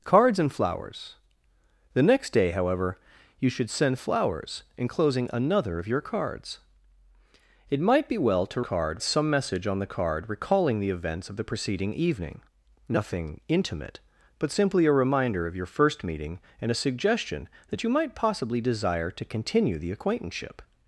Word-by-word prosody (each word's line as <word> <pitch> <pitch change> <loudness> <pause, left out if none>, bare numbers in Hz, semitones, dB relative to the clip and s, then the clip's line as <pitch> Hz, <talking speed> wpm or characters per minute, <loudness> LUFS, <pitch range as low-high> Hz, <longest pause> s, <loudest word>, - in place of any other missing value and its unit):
CARDS 210 +2 +7
AND 150 -5 +3
FLOWERS - - -4 0.8
The 125 - +4
next 260 - +5
day, 90 - +5
however, 90 0 -1 0.4
you 130 - +3
should 125 -2 -3
send 130 -2 +1
flowers, - - -2
enclosing 130 0 +1
another 130 - +1
of 85 - -6
your - - 0
cards. - - -5 1.1
It 140 - +1
might 270 - +4
be 275 - -1
well 90 - +2
to 125 - -4
card 80 -9 -2
some 150 0 +2
message 135 -9 0
on 95 0 -1
the 100 - -3
card 85 +3 -3
recalling 125 - +1
the 100 0 0
events 85 +1 -5
of 100 - -11
the 110 - -4
preceding 105 -2 -3
evening, 160 - -2 0.5
nothing 80 -4 -3
intimate, 155 - -2 0.4
but 155 -2 -1
simply 190 -2 +4
a 150 - +7
reminder 130 -9 +2
of 85 - -7
your 90 -1 -5
first 150 +6 +2
meeting 80 0 -7 0.2
and 115 - 0
a 115 - 0
suggestion 205 - 0 0.2
that - - -5
you - - +2
might 300 0 +1
possibly 130 - 0
desire 90 -8 -1
to - - -9
continue 110 - 0
the 85 +4 -6
acquaintanceship. 200 - -5
120 Hz, 160 wpm, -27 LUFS, -, 1.1 s, CARDS